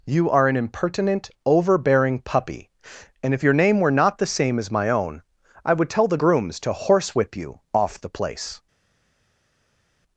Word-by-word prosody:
You 165 +7 0
are 135 -1 +5
an 135 - +1
impertinent, 180 - -3 0.2
overbearing 135 -5 +3
puppy, - - -4 0.5
and 130 +1 0
if 135 - -5
your 140 - +5
name 195 +8 +4
were 160 -5 +2
not 195 +9 +3
the 195 - -1
same 130 -8 -1
as 110 -2 -6
my 105 -1 -1
own, 90 -10 -2 0.4
I 170 - +4
would 165 -2 -1
tell 220 +1 +2
the 170 - 0
grooms 150 - +1
to - - -4
horsewhip 195 - 0
you 80 -9 -12
off - - 0
the - - -13
place." - - -8
140 Hz, 165 wpm, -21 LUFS, 125-175 Hz, 0.5 s, are